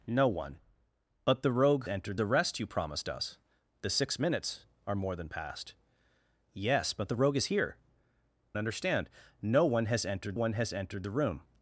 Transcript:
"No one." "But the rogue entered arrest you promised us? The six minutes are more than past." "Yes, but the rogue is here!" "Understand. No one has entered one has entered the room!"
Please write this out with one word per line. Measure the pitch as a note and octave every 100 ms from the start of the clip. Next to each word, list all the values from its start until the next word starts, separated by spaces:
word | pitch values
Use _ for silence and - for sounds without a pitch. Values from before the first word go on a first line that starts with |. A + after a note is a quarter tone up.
"No | - B2 C3+
one." | F2 C#2+ C#2 _ _ _ _ _ _
"But | - C3
the | C#3+
rogue | B2 C#3+ C#3+ A#2
entered | G2 G#2+ G2
arrest | G#2 C#3 F3+ -
you | G#2+
promised | - D#2+ D2 -
us? | B1+ - - _ _ _ _
The | G2
six | - C#3 -
minutes | C#3 B2 - - - _ -
are |
more | G2+ F#2+ F2
than | D#2+
past." | E2 D#2 - - - _ _ _ _ _ _ _
"Yes, | G2 G#2 C3 -
but | - G2+
the | A#2
rogue | C#3 C3+
is | -
here!" | G3+ - - _ _ _ _ _ _ _ G#2
"Understand. | A2 - F#3 C#3 D2+ - - _
No | G#2 C3 E3
one | A#2 A2
has | A#2 F#2
entered | G2 G#2
one | F#2+ A2+
has | G#2+ F#2+
entered | F#2 F#2+ G2+
the | G2
room!" | A#2 C3+ C#2+ - _